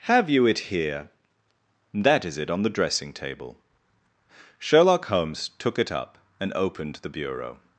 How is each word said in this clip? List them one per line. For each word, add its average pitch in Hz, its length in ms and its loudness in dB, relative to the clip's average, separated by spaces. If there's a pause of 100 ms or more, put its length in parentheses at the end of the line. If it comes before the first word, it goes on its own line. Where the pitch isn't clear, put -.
"Have 233 240 4
you 131 180 6
it 110 120 2
here?" 78 500 -4 (840)
"That 104 320 2
is 76 120 -6
it 76 120 -4
on 90 140 -2
the 113 60 0
dressing 73 440 -2
table." 64 440 -12 (1000)
Sherlock 175 480 4
Holmes 82 440 -2 (100)
took - 180 -4
it 117 140 -2
up 67 260 -8 (220)
and 98 140 -4
opened 80 480 -4
the - 80 -10
bureau. 64 520 -10 (180)